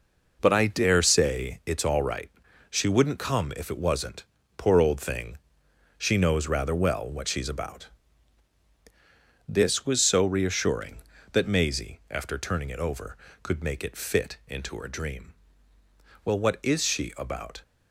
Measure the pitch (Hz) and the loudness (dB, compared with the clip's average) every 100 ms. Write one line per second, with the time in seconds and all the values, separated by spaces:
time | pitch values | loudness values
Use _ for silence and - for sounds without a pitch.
0 | _ _ _ _ 101 101 107 104 92 90 | _ _ _ _ 4 4 2 2 4 6
1 | 85 - 73 64 65 - - 85 80 73 | 6 4 4 0 -6 -8 -6 -4 0 0
2 | 67 58 - _ _ _ _ - 101 101 | -2 -6 -10 _ _ _ _ -2 2 4
3 | 143 139 - 131 76 - - 62 85 69 | 2 0 -2 -2 -2 -6 -8 -2 0 0
4 | 69 - - _ _ - 107 90 78 76 | -4 -12 -20 _ _ -2 6 6 6 2
5 | - 60 57 - _ _ _ _ _ _ | -4 -8 -8 -14 _ _ _ _ _ _
6 | - 104 87 80 69 73 69 85 92 53 | 0 4 4 2 0 -2 0 2 2 0
7 | 60 71 64 - 65 67 - - - - | -6 -6 -4 -4 -6 -6 -8 -12 -20 -20
8 | _ _ _ _ _ _ _ _ - _ | _ _ _ _ _ _ _ _ -20 _
9 | _ _ _ _ - 101 104 - - 131 | _ _ _ _ -2 2 2 2 0 2
10 | - 95 95 95 92 - 92 58 50 - | 4 4 2 2 0 0 0 -2 -6 -16
11 | - - - 107 98 95 80 65 55 - | -20 -20 -2 0 2 2 2 0 -8 -16
12 | _ - - 71 - 87 69 64 80 69 | _ -10 -8 -8 -4 -4 -4 -4 -4 -4
13 | 50 - - - - 80 80 67 - - | -10 -16 -20 -18 -6 -4 -2 -6 -8 -10
14 | - - - - _ 69 - 62 65 - | 0 0 0 -12 _ -10 -8 -10 -10 -8
15 | 78 64 - _ _ _ _ _ _ _ | -8 -8 -16 _ _ _ _ _ _ _
16 | _ - - 104 110 - - 160 - - | _ -8 -2 2 2 0 0 0 0 -2
17 | - - 65 58 57 - _ _ _ | -6 -8 -8 -8 -10 -14 _ _ _